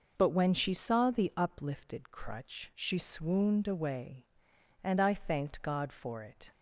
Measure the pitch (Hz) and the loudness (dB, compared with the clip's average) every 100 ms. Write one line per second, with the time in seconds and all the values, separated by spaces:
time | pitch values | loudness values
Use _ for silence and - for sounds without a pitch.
0 | _ - 180 170 180 175 - 180 - 233 | _ 2 4 6 4 4 0 -2 2 4
1 | 247 240 185 - 175 - 143 147 - - | 4 2 0 2 -2 -2 -6 -6 -8 -12
2 | - - - 107 - - - - - 180 | -12 -10 -8 -8 -10 -14 -14 -6 -2 -2
3 | - - 160 190 208 208 202 185 151 131 | -2 -4 0 2 4 2 0 -2 -2 -2
4 | 123 131 _ _ _ _ _ _ 190 190 | -8 -14 _ _ _ _ _ _ 0 4
5 | 196 202 - 151 143 - - 143 143 - | 4 2 0 -2 -2 -4 -4 -2 -4 -6
6 | 123 113 107 - - _ | -8 -8 -10 -16 -20 _